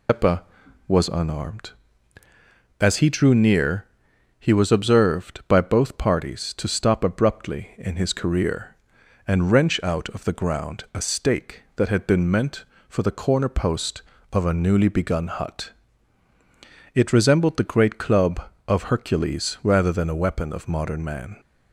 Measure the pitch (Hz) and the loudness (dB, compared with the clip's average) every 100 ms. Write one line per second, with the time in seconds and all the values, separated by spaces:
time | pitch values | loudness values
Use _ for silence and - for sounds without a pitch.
0 | - 117 95 87 _ _ - _ - 92 | -2 0 2 0 _ _ -20 _ 0 0
1 | 85 85 80 76 65 107 - _ _ _ | 2 -2 -4 -4 -8 -12 -18 _ _ _
2 | _ _ _ _ _ _ _ _ 104 - | _ _ _ _ _ _ _ _ 0 4
3 | 151 - 139 120 110 95 71 98 - _ | 0 4 4 6 6 4 2 -2 -8 _
4 | _ _ _ _ - 104 101 107 107 117 | _ _ _ _ 2 2 4 2 4 4
5 | 101 82 - - - 95 87 110 135 - | 4 0 -8 -20 2 2 4 0 0 -2
6 | 113 85 71 - - - - - 117 110 | -2 -2 -4 -10 -12 -8 -6 -2 0 0
7 | 95 - 110 - - 71 - - - 87 | -2 2 0 0 -10 -10 -10 -10 -8 -4
8 | 90 - 87 87 85 - - _ _ _ | -4 -4 -2 0 -2 -4 -12 _ _ _
9 | _ _ - 95 90 120 160 - 92 82 | _ _ -2 0 4 4 4 -2 -4 -4
10 | - - - 87 87 76 76 98 - - | -6 -6 -6 -4 -4 -4 -6 -12 -12 -10
11 | - - 135 110 - - _ - 98 98 | -8 -4 -2 -2 -6 -20 _ -4 -2 -2
12 | - 92 87 101 139 - - _ _ - | 2 2 2 0 -2 -8 -20 _ _ -4
13 | 101 - - 135 135 - 92 80 - - | -4 -2 -2 0 0 -2 -2 -2 -6 -12
14 | _ _ _ 101 87 85 87 101 101 90 | _ _ _ -2 0 0 2 2 2 0
15 | 85 82 87 - - - - _ _ _ | -2 -4 -4 -8 -10 -10 -18 _ _ _
16 | _ _ _ _ _ _ - - - 131 | _ _ _ _ _ _ -20 -20 -4 0
17 | 120 120 113 151 165 - 107 - 110 - | 4 4 4 4 2 -2 0 2 2 0
18 | - 104 92 87 - _ - 98 - 117 | 0 2 2 -2 -12 _ -2 -2 0 -4
19 | - - 80 82 - - 104 98 90 87 | -2 -2 -2 -4 -8 -4 0 2 2 -2
20 | 82 80 90 - 80 - - 80 78 78 | -4 -2 -2 -4 -8 -8 -6 -6 -4 -6
21 | 80 71 62 101 _ _ _ | -8 -10 -12 -18 _ _ _